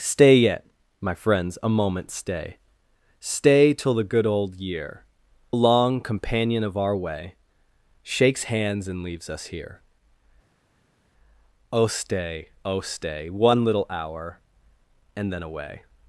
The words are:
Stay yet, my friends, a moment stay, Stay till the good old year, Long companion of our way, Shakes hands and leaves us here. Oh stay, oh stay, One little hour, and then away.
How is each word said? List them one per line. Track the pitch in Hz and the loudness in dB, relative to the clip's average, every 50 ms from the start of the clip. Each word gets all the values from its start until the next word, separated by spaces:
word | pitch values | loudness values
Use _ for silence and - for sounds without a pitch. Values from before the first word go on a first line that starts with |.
| - | -6
Stay | - - - 147 135 135 | -6 6 8 8 10 10
yet, | 127 117 104 85 - _ _ _ _ _ _ _ _ | 8 6 4 0 -4 _ _ _ _ _ _ _ _
my | 98 95 87 | -6 -6 -6
friends, | - - 110 104 92 87 90 87 - | -2 0 0 2 2 0 -4 -6 -4
a | - 113 | -2 0
moment | 110 107 104 98 90 92 85 - | 2 2 2 0 -2 -4 -8 -10
stay, | - - - - 92 82 - - - _ _ _ _ _ _ _ _ _ _ _ _ _ | -14 -10 -8 -8 -8 -8 -8 -12 -16 _ _ _ _ _ _ _ _ _ _ _ _ _
Stay | - - - - - 143 139 143 147 147 | -10 -8 -8 4 4 6 8 8 6 6
till | 143 - - 135 123 | 4 2 0 0 0
the | 113 107 | 0 -2
good | 95 - 117 107 | 0 0 2 2
old | 110 104 101 101 95 92 | 2 2 0 0 -2 -6
year, | 92 95 92 87 80 73 - - - _ _ _ _ _ _ _ _ _ _ | -8 -8 -6 -6 -6 -8 -10 -14 -18 _ _ _ _ _ _ _ _ _ _
Long | - 120 120 117 120 123 123 127 131 127 | 0 4 4 6 6 6 4 2 0 -4
companion | - - 113 98 - - 117 113 113 117 117 113 | -4 -6 -6 -4 -4 -2 -2 0 0 0 -2 -2
of | 110 104 90 | -4 -4 -4
our | 101 98 101 104 | -2 -2 -2 -2
way, | 95 90 82 76 76 82 87 - _ _ _ _ _ _ _ _ _ _ _ _ _ _ | -4 -4 -6 -8 -10 -12 -14 -18 _ _ _ _ _ _ _ _ _ _ _ _ _ _
Shakes | - - - 127 131 135 - - | -10 0 2 2 2 2 0 -6
hands | - 117 110 107 104 101 101 95 | -4 -4 -2 -2 -2 -4 -4 -6
and | 95 92 90 | -8 -8 -8
leaves | 90 90 87 82 - - | -8 -8 -10 -12 -10 -12
us | 78 78 - | -12 -12 -12
here. | - - 82 73 - - - _ _ _ _ _ _ _ _ _ _ _ _ _ _ _ _ _ _ _ _ _ _ _ _ _ _ _ _ _ _ _ _ _ _ _ _ _ _ - | -12 -12 -12 -12 -14 -18 -20 _ _ _ _ _ _ _ _ _ _ _ _ _ _ _ _ _ _ _ _ _ _ _ _ _ _ _ _ _ _ _ _ _ _ _ _ _ _ 0
Oh | 117 113 | 2 2
stay, | 107 - - - - 104 92 87 85 82 80 78 _ _ _ _ | 2 0 -6 -6 -6 -4 -4 -4 -6 -8 -10 -12 _ _ _ _
oh | 98 95 95 | -4 -4 -4
stay, | 92 - - - - 82 76 76 76 85 | -6 -8 -12 -8 -8 -8 -8 -8 -10 -10
One | 92 101 113 117 120 120 117 | -2 2 4 4 4 4 2
little | 113 107 101 95 - | 2 0 0 -2 -4
hour, | 92 85 80 80 80 80 82 85 - _ _ _ _ _ _ _ _ _ _ _ _ _ _ _ _ | -6 -8 -8 -10 -10 -12 -12 -12 -14 _ _ _ _ _ _ _ _ _ _ _ _ _ _ _ _
and | 104 101 98 92 | -6 -6 -6 -6
then | 87 85 | -6 -10
away. | 80 80 76 71 - - - - _ _ _ _ | -10 -10 -10 -10 -12 -14 -18 -20 _ _ _ _